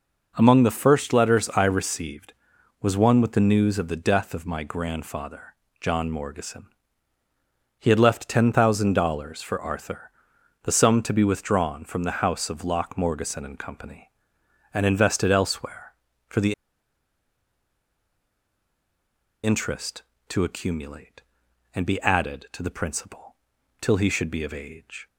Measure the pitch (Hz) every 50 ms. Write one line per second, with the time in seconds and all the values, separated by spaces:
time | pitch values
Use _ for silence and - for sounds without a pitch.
0 | _ _ _ _ _ _ _ - 113 123 127 131 123 110 - - - 135 147 135
1 | - - - 120 117 110 117 110 107 - - 104 95 98 95 95 92 - - -
2 | 82 76 71 73 - - _ _ _ _ _ _ _ _ _ _ - 101 90 98
3 | 107 120 120 123 117 110 - 110 101 101 104 104 104 104 98 101 90 80 85 80
4 | - - 101 95 - - - 82 82 90 85 78 76 73 - 87 85 82 82 80
5 | 76 - - 76 73 71 73 - - - _ _ _ _ _ _ - 90 82 82
6 | 82 82 80 78 71 71 71 - - - - - 92 _ _ _ _ _ _ _
7 | _ _ _ _ _ _ _ _ _ _ _ _ _ _ _ _ - 117 107 107
8 | 117 117 110 - - - - 120 113 120 113 123 113 113 107 101 104 98 95 95
9 | 85 82 78 73 71 76 80 - - - 95 - - 80 76 - - - 87 -
10 | - - _ _ _ _ _ _ _ _ _ _ _ - - - - 117 113 117
11 | 113 - 107 107 104 98 95 - - - 104 95 85 78 71 73 - - - 95
12 | 87 87 - - - 90 82 - - - - 78 - 87 85 85 85 - - 92
13 | 90 85 78 - - - - 71 69 69 69 - - - - _ - - 78 -
14 | - _ _ _ _ _ _ _ _ _ _ _ _ _ - 107 101 101 98 95
15 | 107 98 - - - 92 98 98 98 - - - - - - - - - _ _
16 | _ _ _ _ _ _ - 110 101 104 104 _ _ _ _ _ _ _ _ _
17 | _ _ _ _ _ _ _ _ _ _ _ _ _ _ _ _ _ _ _ _
18 | _ _ _ _ _ _ _ _ _ _ _ _ _ _ _ _ _ _ _ _
19 | _ _ _ _ _ _ _ _ - 110 107 - - - 73 - - - _ -
20 | _ _ _ _ _ _ - 104 90 85 - - - 92 85 78 71 71 73 76
21 | - _ _ - _ _ _ _ _ _ _ _ _ _ _ 101 90 90 98 -
22 | - 107 95 87 78 71 71 69 - _ - - 87 87 _ - - 78 76 -
23 | - - - - - - _ _ _ _ _ _ _ _ _ _ - - 110 92
24 | 101 95 - - 87 80 85 82 76 71 76 73 71 73 80 82 _ _ - -
25 | - _ _